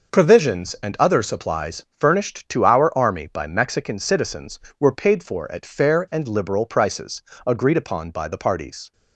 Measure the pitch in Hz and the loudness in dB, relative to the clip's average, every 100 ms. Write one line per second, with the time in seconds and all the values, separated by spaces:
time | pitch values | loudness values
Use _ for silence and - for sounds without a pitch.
0 | _ - 160 226 147 90 87 - 104 - | _ 2 6 6 6 -4 -8 -10 -10 0
1 | 160 160 107 104 95 80 78 - _ _ | 2 2 0 -6 -4 -4 -6 -10 _ _
2 | 147 185 208 - - 127 98 123 156 131 | 2 2 -2 -14 -6 2 6 6 4 2
3 | 120 87 76 - 76 92 - - - 101 | 0 0 -8 -8 -6 -2 -2 -4 -6 -8
4 | - 190 117 76 69 - - _ 143 - | -2 -2 -2 -6 -14 -18 -20 _ 0 2
5 | 202 208 - 92 73 - - - 143 160 | 0 0 -2 -8 -8 -12 -12 0 2 2
6 | 180 160 135 104 98 98 113 - 101 - | -2 -6 -2 -4 -2 -2 0 0 0 -2
7 | - - _ - - 117 127 165 - 85 | -12 -16 _ -8 -4 0 0 0 -4 -8
8 | 82 82 78 95 113 90 67 - - _ | -8 -8 -8 -4 -2 -2 -6 -14 -20 _
9 | _ | _